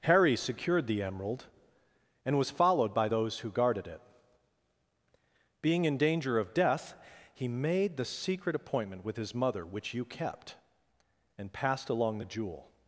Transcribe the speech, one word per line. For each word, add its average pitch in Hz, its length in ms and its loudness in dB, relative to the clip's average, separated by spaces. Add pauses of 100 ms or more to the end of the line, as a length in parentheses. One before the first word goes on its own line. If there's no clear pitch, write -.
Harry 165 320 6
secured 147 520 -2
the 107 160 0
emerald 98 420 -6 (800)
and 139 120 2
was 135 120 2
followed 160 440 4
by 110 140 2
those 110 340 0
who 113 120 -8
guarded 117 360 0
it. - 140 -12 (1600)
Being 170 240 2
in 147 120 2
danger 139 420 2
of 95 160 -2
death, 147 400 2 (380)
he 127 160 -4
made 165 480 0
the 127 80 -2
secret 185 500 -4
appointment 98 500 -4
with 107 120 -4
his 110 180 -6
mother 117 320 0
which 98 280 -8
you 120 100 -4
kept, - 500 -8 (840)
and 98 160 -12
passed 135 360 -2
along 113 300 0
the 101 60 -8
jewel. 92 460 -8 (160)